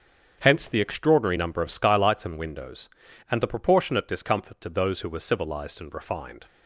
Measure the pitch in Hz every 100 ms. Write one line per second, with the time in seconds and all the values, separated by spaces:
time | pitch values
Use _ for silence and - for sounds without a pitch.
0 | _ _ _ _ 139 143 - 113 101 -
1 | 151 156 107 87 85 85 80 - 107 104
2 | 101 107 - 78 80 71 65 62 - _
3 | - - _ 117 - 113 - 185 - 117
4 | - 90 - 104 - - - 85 95 92
5 | 90 80 - 107 78 73 73 - 78 78
6 | - 87 64 60 - _